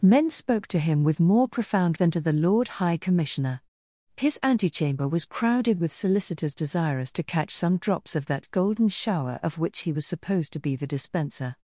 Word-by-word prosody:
Men 275 +12 +7
spoke 240 -8 +1
to 180 - 0
him 155 -1 +2
with 155 0 +1
more 205 +10 +5
profound 195 -8 0
than 180 -2 +4
to 170 - 0
the 160 0 0
Lord 195 +10 +1
High 170 -2 +1
Commissioner. 150 -7 -1 0.6
His 290 +2 0
antechamber 160 - +1
was 170 0 0
crowded 235 -2 +1
with 165 -3 -2
solicitors 185 - -1
desirous 145 -4 -1
to 175 - -3
catch 155 -1 -2
some 175 +1 +2
drops 190 -3 -2
of 145 -2 -3
that 140 -1 -4
golden 215 +4 +2
shower 170 - -2
of 165 0 -3
which 165 - -2
he 165 - -3
was 150 0 -1
supposed 180 -3 -2
to 155 - -5
be 140 -2 -3
the 145 - -6
dispenser. 140 -2 -3
170 Hz, 190 wpm, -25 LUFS, 150-200 Hz, 0.6 s, Men